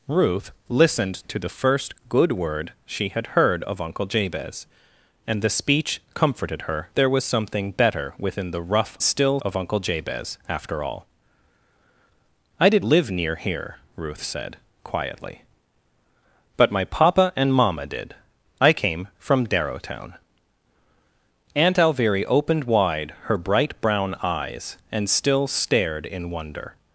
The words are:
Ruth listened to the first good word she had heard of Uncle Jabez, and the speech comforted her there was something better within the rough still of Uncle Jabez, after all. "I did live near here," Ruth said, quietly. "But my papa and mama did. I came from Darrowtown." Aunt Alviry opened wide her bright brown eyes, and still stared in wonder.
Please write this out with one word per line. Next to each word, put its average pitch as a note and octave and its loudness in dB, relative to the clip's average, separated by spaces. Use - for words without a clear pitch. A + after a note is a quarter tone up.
Ruth B2+ 0
listened A#2+ 2
to G#2+ -4
the F2+ -4
first - 0
good D3+ 4
word D#2+ -2
she - -4
had - -4
heard G2+ 2
of F2 -6
Uncle E2 -4
Jabez, F#2+ -4
and G#2+ -2
the G#2+ 2
speech - -2
comforted - 0
her D#2 -6
there C3+ 4
was C3 0
something G2+ -2
better E2+ 0
within F#2 -4
the E2+ -4
rough G2+ 0
still C#3 0
of G2 -4
Uncle F#2+ -2
Jabez, D#2 -6
after D2+ -4
all. A1+ -8
"I F3+ 8
did G3+ 4
live C3+ 4
near E2 -2
here," - -6
Ruth D2+ -6
said, - -10
quietly. - -6
"But A#2 6
my F#2+ 0
papa F3+ 4
and C3+ 2
mama F#2+ 2
did. C#2 -10
I D3 8
came F2+ -4
from C3 2
Darrowtown." C#2+ -4
Aunt F3 4
Alviry B2 4
opened D3 2
wide F2+ 2
her G#2+ 0
bright G2+ 0
brown G2 0
eyes, C#2+ -4
and G#2 -2
still C#3 0
stared D#2+ -2
in F2 -8
wonder. D#2 -10